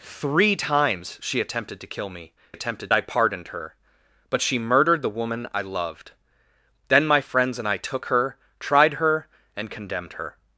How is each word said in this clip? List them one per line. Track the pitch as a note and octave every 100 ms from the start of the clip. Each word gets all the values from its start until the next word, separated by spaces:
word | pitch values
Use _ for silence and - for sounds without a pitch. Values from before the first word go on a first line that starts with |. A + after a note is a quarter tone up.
"Three | - - C#3 D3+ G#3+
times | F#3+ - D3 C#3+ F#2 F2 -
she | - C3
attempted | G#2 A#2+ G#2 G2
to | -
kill | - G2+
me, | F2+ D#2+ _ _
attempted | - A#2+ A2+ G2+
I | G#2+
pardoned | - B2 A2 F#2 E2
her; | F2 D#2+ _ _ _ _ _ _
but | B2
she | - B2
murdered | A2+ B2+ E3+ E3
the | B2
woman | G#2+ A#2 A#2 A#2+
I | G2+
loved. | G2 F#2+ E2+ D#2 - _ _ _ _ _ _ _ _
Then | C3+ D#3
my | D3
friends | - B2+ B2+ A#2+
and | G#2+
I | G2
took | - C3 -
her, | B2 C3 - _ _
tried | - C#3+ D#3 D3
her, | D#3+ D#3 - _ _ -
and | G#2+
condemned | - G2 F#2 E2+
her." | - D#2+ _ _